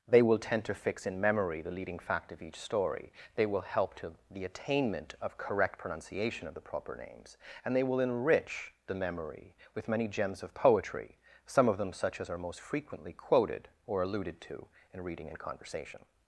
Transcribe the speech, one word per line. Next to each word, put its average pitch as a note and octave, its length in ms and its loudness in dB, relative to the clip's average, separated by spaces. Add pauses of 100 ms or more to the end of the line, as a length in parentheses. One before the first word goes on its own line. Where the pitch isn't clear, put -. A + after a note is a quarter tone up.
They A#2+ 140 10
will A2+ 180 6
tend A2 260 -2
to G#2 80 -2
fix - 320 -4
in F#2+ 160 -2
memory G2 400 2
the E2+ 100 -6
leading F2+ 280 -6
fact - 320 -4
of - 100 -14
each E2 180 -12
story, F#2 520 -2 (240)
they A2 100 4
will G2+ 160 0
help - 340 -2
to E2+ 180 -10 (160)
the F#2 160 -8
attainment G#2 760 -2
of G#2+ 160 -6
correct G2 420 0
pronunciation F2+ 680 -6
of D#2 60 -10
the D#2+ 80 -10
proper - 340 -8
names, A#1 420 -16 (260)
and B2+ 120 -2
they C3 80 4
will C3 160 2
enrich B2+ 760 2 (140)
the F#2+ 80 -4
memory F2 600 -6 (180)
with - 140 -8
many A2+ 200 0
gems G2+ 360 -2
of F2+ 120 -12
poetry, F#2 600 4 (280)
some B2+ 240 6
of G2 80 4
them F#2+ 160 -2
such - 280 -2
as F#2+ 100 -6
are F2 80 -4
most F2 220 -8
frequently F2 520 -6
quoted G2+ 560 2 (180)
or G2 160 0
alluded F#2 380 -2
to - 260 -12 (260)
in F#2+ 100 -10
reading E2 260 -6
and D2+ 100 -12
conversation. - 640 -8 (260)